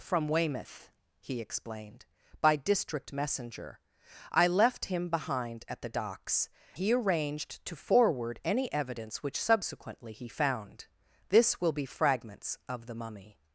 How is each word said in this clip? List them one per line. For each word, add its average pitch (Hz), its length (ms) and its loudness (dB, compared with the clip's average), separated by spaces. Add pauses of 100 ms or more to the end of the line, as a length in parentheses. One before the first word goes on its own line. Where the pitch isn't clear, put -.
"From 156 260 0
Weymouth," 151 600 -2 (300)
he 127 200 -6
explained, 110 680 -10 (340)
"by 156 140 6
district - 580 -2
messenger. 120 680 -6 (500)
I 175 160 4
left 202 380 2
him 180 240 -2
behind 131 580 -2
at - 160 -8
the 117 100 -6
docks, - 560 -4 (260)
he 196 180 2
arranged 160 720 0
to - 100 -8
forward 139 680 4
any 240 300 0
evidence 120 480 -4
which - 180 -4
subsequently 123 720 -2
he 120 160 -10
found. 117 560 -2 (440)
This - 340 4
will 165 100 4
be 143 140 -4
fragments 127 720 0 (100)
of 120 160 -6
the 117 100 -8
mummy." 107 440 -10 (160)